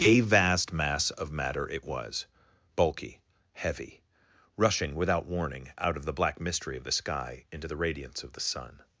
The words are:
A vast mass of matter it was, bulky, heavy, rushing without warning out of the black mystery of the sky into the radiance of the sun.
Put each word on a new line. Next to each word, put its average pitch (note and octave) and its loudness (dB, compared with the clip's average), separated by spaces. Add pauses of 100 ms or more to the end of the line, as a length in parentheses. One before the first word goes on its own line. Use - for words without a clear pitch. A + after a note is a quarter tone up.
A A#2 10
vast F#2+ 4
mass D2 0
of D2 -6
matter C#2+ -2
it D#2+ -6
was, A#1+ -6 (500)
bulky, - 0 (320)
heavy, C#2 -6 (560)
rushing F2+ 2
without F2 2
warning C#2+ -4
out E2+ 0
of C#2+ -8
the D2+ -2
black D#2 0
mystery E2 -4
of B1 -10
the B1+ -4
sky C2 -4
into D#2+ -8
the D2+ -6
radiance D2+ -4
of C2+ -14
the - -12
sun. B1+ -6 (180)